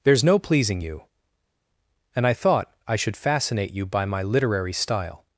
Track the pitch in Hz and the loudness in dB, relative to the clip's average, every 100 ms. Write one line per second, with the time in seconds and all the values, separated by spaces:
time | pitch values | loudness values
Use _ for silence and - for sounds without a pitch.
0 | 139 139 147 196 - 151 110 92 82 78 | 6 4 4 2 2 0 0 -4 -6 -10
1 | _ _ _ _ _ _ _ _ _ _ | _ _ _ _ _ _ _ _ _ _
2 | _ - 123 120 190 139 90 _ - 110 | _ 0 0 2 2 2 -2 _ -4 -2
3 | - 104 143 147 - 110 101 98 98 101 | -2 -4 -2 -2 -2 -4 -4 -4 -4 -2
4 | 98 95 98 127 127 101 92 92 - 107 | -2 -4 0 0 2 0 -2 -6 -4 -4
5 | 85 - _ | -4 -12 _